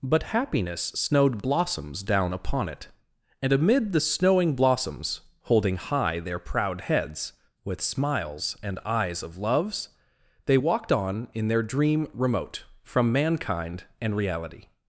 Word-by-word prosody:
But 155 +5 +3
happiness 130 - -1
snowed 140 -7 +3
blossoms 140 - -1
down 100 -3 +1
upon 95 0 -3
it; - - -10 0.5
and 135 +1 +3
amid 210 - +4
the 165 - +4
snowing 170 +2 +4
blossoms, 130 - +1 0.2
holding 105 -5 +3
high 90 - -1
their 90 +1 -5
proud - - -2
heads, 75 +1 -1 0.3
with - - -6
smiles 130 - -1
and 100 -2 -5
eyes 105 -6 -1
of 85 +2 -11
loves, 145 - 0 0.6
they 135 - +6
walked 170 - +2
on 100 +4 0
in 110 -1 -2
their 115 0 +3
dream 150 +6 +1
remote 125 -1 -2 0.2
from 120 -2 +2
mankind 105 - -1 0.2
and 110 -3 -2
reality. 85 -5 -4
120 Hz, 135 wpm, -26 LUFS, 95-150 Hz, 0.6 s, they